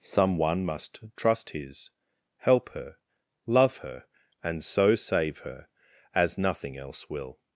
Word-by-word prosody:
Some 95 -3 +2
one 80 +4 +1
must 80 -4 -6 0.2
trust 115 0 +1
his, 70 -2 -6 0.5
help 130 0 +4
her, - - -11 0.5
love 130 +3 +5
her, - - -12 0.4
and 85 -2 -4
so 100 +2 +5
save 80 -8 -1
her, - - -12 0.5
as - - +2
nothing 70 -1 -2
else 70 0 -10
will. 65 - -8
85 Hz, 135 wpm, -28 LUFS, 75-115 Hz, 0.5 s, love